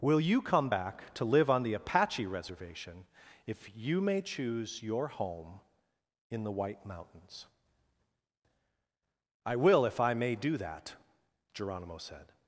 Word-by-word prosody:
"Will 150 +4 +5
you 200 +12 +3
come 145 - +2
back 95 -5 -4
to 125 - -3
live 145 +4 +5
on 125 -1 +4
the 115 -2 -2
Apache 130 - +1
reservation 90 -1 -10 0.4
if 110 -1 -11
you 155 +12 -1
may 195 0 +1
choose 115 - -5
your 110 +7 -3
home 85 -2 -8 0.7
in 115 -2 -6
the 105 - -5
White 100 +1 -6
Mountains?" 90 -4 -15 2.0
"I 120 +2 -2
will 180 -2 +7
if 115 - -2
I 120 0 +3
may 120 0 -1
do 150 +5 -1
that," - - -10 0.6
Geronimo 90 -5 -8
said. 80 - -14
115 Hz, 140 wpm, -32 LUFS, 95-140 Hz, 2.0 s, will